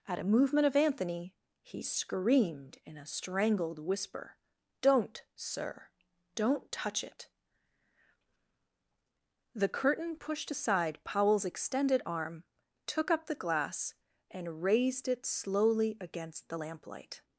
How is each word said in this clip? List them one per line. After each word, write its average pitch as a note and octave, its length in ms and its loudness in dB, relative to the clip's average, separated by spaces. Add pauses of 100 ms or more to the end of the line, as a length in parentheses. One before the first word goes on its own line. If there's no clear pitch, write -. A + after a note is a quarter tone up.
At F3+ 120 -2
a - 40 -4
movement C4 440 4
of C#4 100 2
Anthony F#3 600 0 (260)
he - 200 -10
screamed F#3 1040 0
in D#3 120 -14
a D3 80 -14
strangled F#3 720 0
whisper. - 580 -4 (440)
"Don't, C4 440 4 (100)
sir! - 540 -8 (460)
Don't A#3 360 0
touch - 320 -4
it." - 260 -14 (2250)
The G3 160 0
curtain D#4 480 0
pushed - 340 -6
aside F3 520 0
Powell's G3+ 420 4
extended C4 600 0
arm, E3 380 -6 (420)
took - 240 -2
up D#4+ 160 2
the D#4 100 -4
glass E3 600 -2 (340)
and E3+ 320 -8
raised B3 460 2
it B3+ 180 -2
slowly A3 760 0
against E3 500 -10
the E3 100 -4
lamplight. D#3 640 -10 (180)